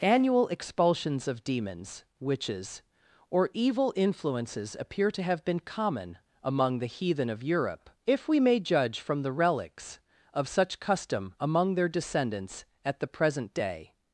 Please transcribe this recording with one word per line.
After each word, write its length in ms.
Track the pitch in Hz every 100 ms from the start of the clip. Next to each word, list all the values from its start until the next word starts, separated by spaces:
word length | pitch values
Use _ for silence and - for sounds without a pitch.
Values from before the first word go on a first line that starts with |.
Annual 460 | 185 254 262 247 247
expulsions 800 | 170 - - 170 170 156 139 143
of 160 | 120
demons, 600 | - 127 101 85 98 - _ _
witches, 640 | 135 135 - 95 98 - _ _ _ _ _
or 220 | 180 185
evil 400 | 214 247 240 269
influences 800 | - 190 190 156 123 117 117 107 -
appear 320 | 127 - 202
to 100 | 208
have 240 | 180 175
been 140 | - 175
common 580 | - - 214 123 90 87 _ _
among 360 | 131 135 131 127
the 80 | 120
heathen 420 | - 180 147 120
of 140 | 110
Europe, 440 | 131 170 113 80 - _ -
if 200 | 262 -
we 120 | 302
may 200 | 254 240
judge 400 | 175 165 123 110
from 220 | - 147
the 100 | 135
relics 680 | 135 175 139 85 - - - _ _ _
of 140 | 143 139
such 320 | - 185 -
custom 560 | - 190 - 110 95 -
among 360 | 143 160 190
their 160 | 180 175
descendants 760 | 170 - 160 127 104 95 - - _ 135
at 160 | -
the 60 | 139
present 460 | - 156 143 110
day. 400 | - 101 82 78 _ _